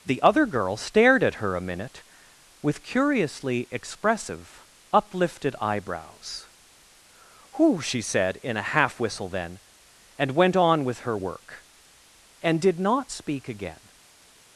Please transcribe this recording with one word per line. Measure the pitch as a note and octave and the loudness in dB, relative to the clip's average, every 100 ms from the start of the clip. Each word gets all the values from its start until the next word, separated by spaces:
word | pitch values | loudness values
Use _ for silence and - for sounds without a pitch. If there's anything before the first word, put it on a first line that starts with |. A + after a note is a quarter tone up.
The | - B2+ | -4 4
other | E3 A#3+ | 6 6
girl | C#4 B2+ F#2 G#2+ | 2 2 0 -2
stared | - G#3+ A#3+ C4 | 0 4 6 6
at | C3 | 2
her | - G#2 | 0 -2
a | F2+ | -2
minute | F#2 F2 A2+ - - - - - - - | -4 -6 -8 -12 -20 -20 -20 -20 -20 -4
with | D3+ - | -4 -4
curiously | - B3 C#4+ C4+ D3+ - C3+ B2 B2 | -4 0 2 2 -2 -4 -4 -4 -4
expressive, | B2 - - G#3 A3+ - E2 F2 - - _ _ | -10 -12 -2 0 0 -4 -12 -14 -20 -20 _ _
uplifted | G#3 - F#3 F3 - C#3+ - | 0 0 -2 -2 0 -6 -2
eyebrows. | G#2+ G#2 F#2+ E2+ D#2+ - - - - - _ - _ _ _ - - - - - | -2 -2 -4 -10 -10 -18 -16 -16 -18 -20 _ -20 _ _ _ -20 -20 -20 -14 2
"Whew!" | D#4+ F#3+ | 4 4
she | B2+ B2 | -2 -4
said, | G2+ A#2 F#2 F#2+ | -2 0 0 -2
in | C3 A2 | -6 -4
a | |
half | - D3+ B2+ - | 0 2 2 0
whistle | A2+ - F#2+ | -4 -4 -6
then, | F#2 E2+ F2+ - - _ - - - | -6 -6 -12 -20 -20 _ -20 -20 -4
and | C#3 | -2
went | C3+ F#3 F#3 | 4 4 4
on | E3+ D#3+ | 4 4
with | B2+ A#2+ | 0 -4
her | B2 G#2+ | -4 -4
work, | F#2 - - - - _ _ _ _ _ _ - | -4 -8 -16 -20 -20 _ _ _ _ _ _ -6
and | E3+ D#3+ | -2 2
did | F#3 E3+ | 2 2
not | F#3+ C4 - | 0 0 -2
speak | - - C#3+ - | -10 -6 -8 -8
again. | G#2 F#2 D#2+ - _ _ _ - _ _ | -10 -10 -12 -20 _ _ _ -20 _ _